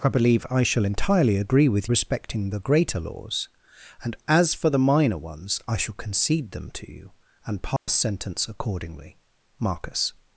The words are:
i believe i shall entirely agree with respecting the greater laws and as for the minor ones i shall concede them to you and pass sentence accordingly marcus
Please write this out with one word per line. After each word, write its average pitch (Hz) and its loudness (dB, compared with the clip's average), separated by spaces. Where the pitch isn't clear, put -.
i 139 4
believe 120 4
i 127 2
shall 117 2
entirely 110 4
agree 127 4
with 101 0
respecting - -2
the 101 -6
greater 147 2
laws - -8
and 120 -6
as 160 4
for - 0
the 139 2
minor 135 4
ones 80 -8
i 113 0
shall - -4
concede 120 -2
them 80 -10
to - -12
you 90 -16
and 104 -4
pass - -4
sentence - -4
accordingly 82 -8
marcus - -4